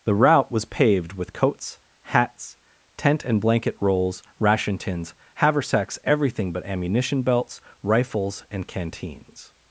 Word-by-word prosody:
The 105 - +2
route 135 +6 +6
was 110 -2 -1
paved 95 -7 +2
with 90 -2 -8
coats, - - -2 0.2
hats, - - 0 0.4
tent 145 +1 +1
and 110 -4 +1
blanket 115 +1 +1
rolls, 95 -2 0 0.2
ration 105 -2 +2
tins, 85 -3 -6 0.2
haversacks 150 -2 +1
everything 130 - 0
but 90 - -6
ammunition 105 +9 -1
belts, 125 -1 0 0.2
rifles 105 -2 -1
and 95 -3 -6
canteens. 85 -3 -10
105 Hz, 130 wpm, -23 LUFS, 95-125 Hz, 0.4 s, route